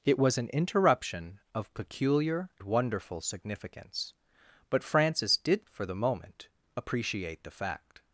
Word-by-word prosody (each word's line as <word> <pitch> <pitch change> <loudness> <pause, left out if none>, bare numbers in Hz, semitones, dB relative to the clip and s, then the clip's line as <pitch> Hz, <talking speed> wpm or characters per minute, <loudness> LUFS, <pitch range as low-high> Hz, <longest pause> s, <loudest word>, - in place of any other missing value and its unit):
It 140 - +5
was 130 -1 +5
an 115 - -4
interruption 130 - +3
of - - -5
peculiar 155 +6 0
wonderful 105 -5 -1
significance, 105 0 -6 0.6
but - - +2
Francis 155 -10 +5
did 210 +3 +1
for 100 - -6
the 95 -1 -6
moment 125 +5 -3 0.3
appreciate 105 -9 -3
the - - -13
fact. - - -8
120 Hz, 125 wpm, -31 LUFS, 100-150 Hz, 0.6 s, It